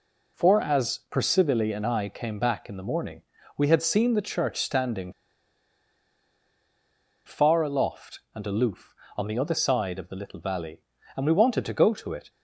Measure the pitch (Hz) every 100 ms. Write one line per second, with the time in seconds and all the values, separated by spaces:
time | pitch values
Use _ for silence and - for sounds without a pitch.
0 | _ _ _ _ 175 208 151 143 123 -
1 | _ 139 120 - 156 120 107 104 110 117
2 | 101 - 117 107 120 107 - 95 98 160
3 | 110 80 _ _ - - 147 160 - 208
4 | 240 220 - - 131 - - 131 127 104
5 | 92 - _ _ _ _ _ _ _ _
6 | _ _ _ _ _ _ _ _ _ _
7 | _ _ - - 151 165 151 139 104 -
8 | - - _ 113 101 101 120 92 - _
9 | - - 104 110 175 165 - 123 95 90
10 | 87 95 101 85 92 92 82 80 _ _
11 | - - 139 165 247 226 113 110 190 214
12 | 95 78 - _